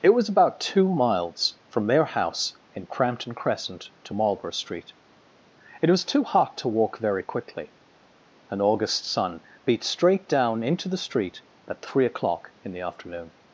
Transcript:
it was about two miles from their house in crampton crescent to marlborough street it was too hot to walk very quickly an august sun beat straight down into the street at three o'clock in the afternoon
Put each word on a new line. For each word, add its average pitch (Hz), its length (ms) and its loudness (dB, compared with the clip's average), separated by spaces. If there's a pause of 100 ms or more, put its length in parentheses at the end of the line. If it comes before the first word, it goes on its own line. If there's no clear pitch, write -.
it 202 140 8
was 240 120 2
about 196 320 4
two - 280 2
miles 113 680 0 (120)
from 107 160 0
their 139 200 4
house - 480 -4 (200)
in 92 140 -10
crampton 123 480 -2
crescent - 540 -6 (140)
to - 120 -10
marlborough 101 380 -2
street - 420 -10 (880)
it - 80 4
was 180 160 4
too 285 180 0
hot - 340 2
to - 120 -4
walk 110 280 0
very 101 240 0
quickly - 500 -8 (760)
an 101 120 -2
august 104 480 0
sun 90 320 -4 (240)
beat 117 180 0
straight 185 440 0
down 117 360 0
into 170 240 -2
the 185 100 -4
street - 440 -4 (260)
at - 140 -10
three 135 240 2
o'clock - 460 -4 (120)
in 104 80 -8
the 87 80 -10
afternoon 87 520 -10 (220)